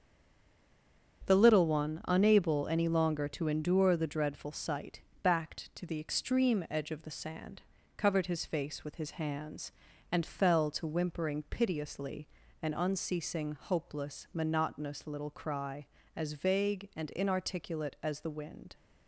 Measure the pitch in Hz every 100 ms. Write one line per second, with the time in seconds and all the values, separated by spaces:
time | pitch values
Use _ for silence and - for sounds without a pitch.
0 | _ _ _ _ _ _ _ _ _ _
1 | _ _ - 190 226 208 165 151 151 156
2 | - 180 208 214 170 147 - 165 165 165
3 | 160 151 143 - 156 151 160 185 190 170
4 | 156 156 147 143 147 - - 147 - -
5 | _ - 185 170 160 - - - 160 156
6 | 156 - - 254 254 220 170 156 151 160
7 | - - - 160 - 196 - - _ -
8 | 208 190 175 170 - 156 143 - 151 -
9 | 156 - 151 143 156 170 - _ - -
10 | - 175 165 - 185 165 151 - 160 160
11 | 180 - 160 147 - - 226 151 147 -
12 | 139 - 151 - - - 160 180 180 190
13 | - 175 - 160 151 151 - 175 - 151
14 | 143 - - 165 160 160 160 - 147 147
15 | - 147 147 - 160 143 139 139 143 _
16 | _ - 151 147 185 196 202 196 196 -
17 | 160 - 196 185 - 175 - 160 151 -
18 | 156 147 160 151 151 - 180 - _ _